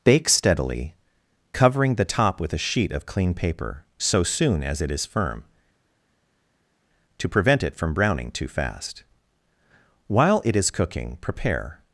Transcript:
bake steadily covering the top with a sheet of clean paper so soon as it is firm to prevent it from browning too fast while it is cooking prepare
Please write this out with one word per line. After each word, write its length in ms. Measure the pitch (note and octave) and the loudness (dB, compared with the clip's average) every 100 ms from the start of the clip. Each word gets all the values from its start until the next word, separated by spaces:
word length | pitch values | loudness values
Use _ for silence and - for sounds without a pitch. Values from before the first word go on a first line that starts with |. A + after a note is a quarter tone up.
bake 260 | - D3 D#3 | 6 4 4
steadily 640 | - G#2 E2+ C2 B1 D2 _ _ _ _ _ _ | 2 4 2 0 -4 -8 _ _ _ _ _ _
covering 400 | - B2+ C3+ C3+ | 2 4 4 0
the 160 | G#2+ G2 | 2 0
top 300 | - G#2+ - | 2 2 2
with 140 | E2 | -4
a 100 | D#2 | -4
sheet 280 | - B2+ F#2+ | -2 -2 0
of 140 | C#2+ | -2
clean 300 | - - F2+ | -4 -2 0
paper 480 | F2 F2+ D#2+ A1 A1+ _ _ | 0 -2 -4 -8 -10 _ _
so 240 | - G2+ | 0 0
soon 400 | F2 - D#3 E2+ | 0 0 0 0
as 180 | C#2 D2 | -2 -4
it 80 | D2+ | -4
is 160 | D2 | -4
firm 380 | - A2+ E2 A1 - _ _ _ _ _ _ _ _ _ _ _ _ _ _ _ _ _ | -4 -2 -4 -6 -16 _ _ _ _ _ _ _ _ _ _ _ _ _ _ _ _ _
to 100 | F2+ | -2
prevent 340 | A2+ F#2 C#3 | 2 2 2
it 140 | D#2 - | 0 -4
from 160 | E2 | -4
browning 380 | D#2 G#2 D2+ A#1 | 0 0 0 -6
too 180 | - B1+ | -8 -6
fast 560 | - B1+ G1+ - - _ _ _ _ _ _ _ _ _ _ - | -4 -6 -8 -14 -16 _ _ _ _ _ _ _ _ _ _ -2
while 340 | G#2 E3 G#3 A#2 | 2 4 2 2
it 100 | G#2 | 0
is 140 | F#2 | 0
cooking 480 | - F2 - A#1 A#1+ | 0 -2 -4 -10 -8
prepare 600 | - - A#2+ C2+ G#1 - _ | -10 -4 -2 -2 -4 -16 _